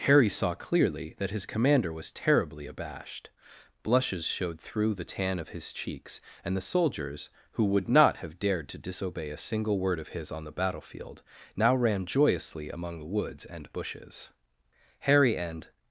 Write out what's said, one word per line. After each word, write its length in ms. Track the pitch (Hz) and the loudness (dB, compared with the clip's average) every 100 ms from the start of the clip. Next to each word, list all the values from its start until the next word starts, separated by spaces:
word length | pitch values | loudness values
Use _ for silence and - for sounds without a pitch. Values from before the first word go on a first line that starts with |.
Harry 240 | - 143 110 | 6 6 6
saw 260 | - 92 | 2 0
clearly 580 | 85 - 175 107 73 80 - | -2 0 2 2 0 -8 -4
that 100 | 98 | -4
his 160 | 107 | -2
commander 480 | - 110 131 143 87 | -2 0 4 4 2
was 160 | 80 - | -4 -8
terribly 560 | - - 143 82 76 | -4 2 2 2 -6
abashed. 640 | 69 65 82 - - - - _ - - - _ | -10 -8 -8 -8 -12 -14 -16 _ -20 -20 -20 _
Blushes 420 | - 123 - 90 | 2 2 2 -4
showed 340 | - - 87 82 | -4 -2 -4 -4
through 360 | - 110 107 | -6 0 0
the 100 | 101 | 0
tan 320 | - - 95 92 | -4 -2 -2 -2
of 120 | 80 | -4
his 220 | 85 - | -6 -6
cheeks, 500 | - - 71 - - - - | -6 -8 -8 -8 -8 -10 -10
and 140 | 92 95 | -4 -2
the 40 | |
soldiers, 680 | - 180 165 - 69 73 - _ _ | 0 2 2 0 -6 -6 -10 _ _
who 120 | - | 0
would 240 | 104 98 95 | 2 2 4
not 300 | 139 131 - | 6 6 4
have 220 | 80 82 | -10 -4
dared 280 | 101 90 76 | -2 -2 -4
to 120 | 78 | -8
disobey 500 | 90 - 95 85 76 | -6 -4 -4 -4 -6
a 80 | 73 | -4
single 400 | - 110 107 101 | -2 -2 0 0
word 220 | 95 85 | 0 -2
of 100 | 78 | -4
his 220 | 85 78 | -6 -6
on 120 | 80 | -6
the 80 | 78 | -8
battlefield, 720 | 80 92 80 - - - - _ - - | -2 -2 -2 -10 -12 -12 -14 _ -20 -12
now 200 | - 113 | 2 2
ran 320 | 131 117 101 90 | 4 2 2 0
joyously 600 | 131 143 90 - 78 76 | 4 4 4 -2 -6 -6
among 260 | 85 87 82 | -6 -6 -6
the 80 | |
woods 400 | 78 104 87 69 | -2 -2 -2 -6
and 260 | - 85 73 | -10 -10 -8
bushes. 560 | 90 - - - - - _ _ _ _ _ _ _ | -8 -8 -10 -10 -10 -10 _ _ _ _ _ _ _
Harry 360 | - 143 135 80 | 4 6 6 2
and 300 | 85 82 - _ _ | -4 -6 -12 _ _